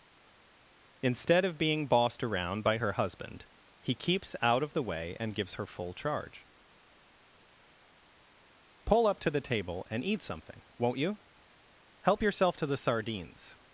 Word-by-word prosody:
Instead 170 - +4
of 175 -5 -3
being 155 -2 +2
bossed 120 -1 +3
around 100 -1 -2
by 110 +1 +4
her 110 -4 0
husband, - - -5 0.3
he 130 - -1
keeps 175 - -1
out 120 +3 +4
of 150 - -3
the 160 - 0
way 85 -4 -5
and 110 -2 -4
gives 100 -3 -2
her - - -6
full 90 0 -8
charge. - - -5 2.4
Pull 220 +2 +5
up 200 - +2
to 165 - +1
the 145 -1 0
table 105 - -3
and 115 +3 -2
eat 215 +1 -1
something, 80 - -9 0.2
won't 120 +2 0
you? 190 +9 -1 0.8
Help 195 +4 +3
yourself 195 -4 +3
to 160 - -2
the 140 -1 0
sardines." 110 -7 -3
125 Hz, 150 wpm, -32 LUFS, 110-165 Hz, 2.4 s, Pull